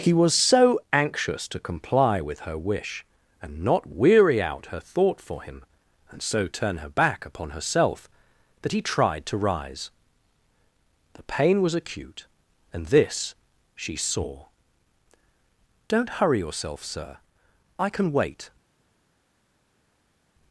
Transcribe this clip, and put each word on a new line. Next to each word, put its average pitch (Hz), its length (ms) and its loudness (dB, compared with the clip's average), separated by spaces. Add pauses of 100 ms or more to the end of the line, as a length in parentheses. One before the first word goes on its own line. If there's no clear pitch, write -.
He 175 120 4
was 165 200 6
so 247 460 6 (120)
anxious 147 580 0
to - 180 -8
comply 107 540 2
with 73 200 -6
her 80 160 -8
wish, - 480 -6 (360)
and 73 200 -12
not 120 240 0
weary 160 560 4
out 76 260 -6
her 82 120 -10
thought 185 400 0
for 78 240 -10
him, 67 220 -16 (440)
and - 120 -16
so 104 260 0
turn 95 300 -4
her 76 100 -12
back 135 380 0
upon - 240 -10
herself, 85 600 -2 (520)
that 151 100 -4
he 208 100 -2
tried 90 440 0
to - 120 -4
rise. 82 540 -4 (1200)
The - 80 -20
pain 185 380 2
was 170 140 2
acute, - 520 -10 (440)
and 85 160 -8
this - 480 2 (400)
she - 220 -8
saw. 69 500 -6 (1400)
"Don't 226 300 -2
hurry 147 200 4
yourself, 76 420 -6
sir; 73 360 -10 (600)
I 196 120 -2
can 185 240 -2
wait." 90 380 -2 (2000)